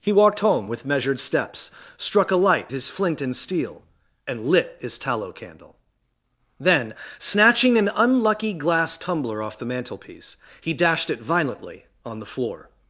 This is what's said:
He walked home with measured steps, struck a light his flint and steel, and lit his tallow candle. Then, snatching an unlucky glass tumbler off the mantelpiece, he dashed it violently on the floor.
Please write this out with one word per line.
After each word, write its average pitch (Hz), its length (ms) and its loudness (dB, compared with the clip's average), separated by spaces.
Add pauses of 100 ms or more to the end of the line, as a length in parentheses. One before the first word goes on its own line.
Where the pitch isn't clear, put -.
He 208 100 -2
walked 208 280 6
home 143 300 0
with 117 180 -8
measured 135 340 0
steps, - 500 -2 (280)
struck - 340 2
a 190 60 2
light 180 340 2
his 131 160 -4
flint 165 340 -2
and 127 140 -2
steel, 120 480 -4 (420)
and 117 200 -6
lit 160 340 2
his 120 180 -6
tallow 107 340 -4
candle. 80 440 -18 (840)
Then, 135 340 2 (240)
snatching 233 600 4
an 202 180 4
unlucky 220 560 2
glass 165 460 0
tumbler 123 440 -2
off 107 160 -6
the 123 80 -6
mantelpiece, 113 720 -8 (220)
he 165 140 -4
dashed 165 360 0
it 120 120 -4
violently 110 640 -4 (200)
on 110 160 -10
the 104 60 -12
floor. 107 440 -8 (200)